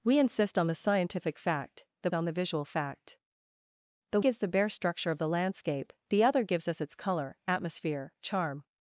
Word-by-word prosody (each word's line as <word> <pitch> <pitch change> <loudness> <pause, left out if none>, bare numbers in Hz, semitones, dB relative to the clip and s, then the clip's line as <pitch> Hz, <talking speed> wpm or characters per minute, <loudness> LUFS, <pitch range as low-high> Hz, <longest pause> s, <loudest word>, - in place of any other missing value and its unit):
We 245 +5 +6
insist 215 -8 +3
on 175 -2 +4
the 165 - 0
scientific 180 -4 +1
fact; 155 -7 -3 0.2
the 180 - +1
on 165 0 +1
the 170 - -1
visual 165 -4 -1
fact. 150 - -5 0.9
The 205 - +4
gives 250 +1 +3
the 205 - 0
bare 195 +3 +3
structure 175 -4 -1
of 160 - -2
the 160 - 0
landscape; 170 -5 -1 0.2
the 205 +1 +5
other 260 +1 +6
gives 175 -5 -1
us 165 -2 -2
its 155 - -5
color, 160 -9 -3
atmosphere, 160 -6 -2
charm. 160 -8 -2
175 Hz, 185 wpm, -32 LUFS, 160-200 Hz, 0.9 s, We